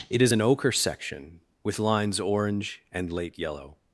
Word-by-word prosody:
It 120 - +1
is 125 -1 +7
an 110 -2 +4
ochre 135 +2 +4
section 80 -3 -2 0.2
with 105 0 -3
lines 105 -2 +2
orange 105 0 -1
and 90 -2 -5
late 85 -1 -6
yellow. 75 -2 -8
100 Hz, 170 wpm, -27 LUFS, 85-110 Hz, 0.2 s, is